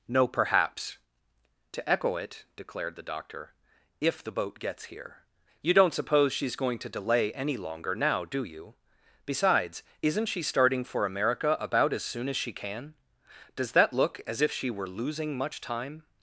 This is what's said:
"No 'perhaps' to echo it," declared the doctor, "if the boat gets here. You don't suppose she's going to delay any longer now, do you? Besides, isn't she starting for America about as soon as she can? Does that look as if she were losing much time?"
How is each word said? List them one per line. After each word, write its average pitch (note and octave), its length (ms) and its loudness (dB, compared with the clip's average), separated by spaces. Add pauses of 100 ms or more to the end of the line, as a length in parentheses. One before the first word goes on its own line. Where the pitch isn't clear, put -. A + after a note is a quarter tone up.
"No B2+ 200 4
'perhaps' - 680 2 (720)
to - 180 -6
echo D3 280 2
it," - 280 -8 (100)
declared E2+ 400 -8
the E2 80 -12
doctor, D#2 500 -10 (460)
"if D#3 240 -2
the A2+ 80 -8
boat G2+ 280 -4
gets G2 260 -6
here. - 380 -14 (380)
You D#3+ 120 0
don't F#3 200 8
suppose C#3+ 400 4
she's - 220 -2
going B2 240 -2
to A#2+ 100 -8
delay G#2+ 440 2
any C#3 220 -2
longer F2 400 -4
now, A2+ 300 0
do C3+ 180 -4
you? E2 320 -10 (500)
Besides, C#3 580 2 (180)
isn't F3+ 260 0
she F3+ 140 -4
starting B2+ 440 4
for A2+ 200 -2
America A2 540 0
about A#2 340 2
as A2 120 -4
soon B2 240 -6
as C3 80 -4
she - 160 -6
can? B2 420 -10 (600)
Does B2 180 -4
that F#3+ 200 6
look C3+ 320 2
as A#2 160 -4
if D3 100 4
she B2+ 200 -4
were G2+ 160 -4
losing C#3 500 -4
much C3+ 240 -6
time?" C3+ 440 -8 (180)